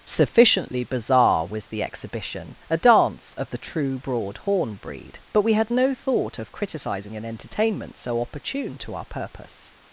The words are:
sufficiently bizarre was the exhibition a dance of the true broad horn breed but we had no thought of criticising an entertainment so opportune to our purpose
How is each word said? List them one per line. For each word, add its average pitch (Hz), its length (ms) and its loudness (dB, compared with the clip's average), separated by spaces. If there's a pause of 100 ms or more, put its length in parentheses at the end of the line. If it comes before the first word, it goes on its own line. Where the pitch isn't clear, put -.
sufficiently - 760 4
bizarre 113 600 4
was 104 220 -6
the 107 160 -4
exhibition - 720 -6 (160)
a 165 60 2
dance 165 560 4
of - 180 -6
the 127 60 -6
true 135 420 -4
broad 117 400 -4
horn 156 400 -2
breed - 420 -12 (140)
but 208 80 6
we 214 140 2
had 220 140 0
no 254 240 2
thought 202 460 -2
of 113 140 -8
criticising 107 640 -6
an 107 80 -8
entertainment 117 720 -4
so 120 240 -2
opportune 170 560 -6
to 104 180 -8
our 85 80 -6
purpose - 720 -8 (200)